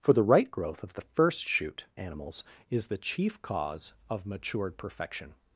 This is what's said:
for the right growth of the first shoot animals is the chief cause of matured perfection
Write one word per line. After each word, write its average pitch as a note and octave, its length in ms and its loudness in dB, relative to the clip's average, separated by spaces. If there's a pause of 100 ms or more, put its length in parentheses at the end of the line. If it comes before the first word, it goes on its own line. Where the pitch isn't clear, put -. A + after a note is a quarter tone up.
for C#3+ 120 6
the A2+ 100 8
right C#3 260 6
growth D#2+ 320 -6
of - 140 -12
the - 100 -10
first - 420 2
shoot - 380 -4 (120)
animals D#2 460 -8 (280)
is A#2 180 -2
the G2+ 100 -4
chief - 420 -4
cause D#2 540 -4 (160)
of G2 160 -4
matured G2 520 -4
perfection E2 560 -10 (220)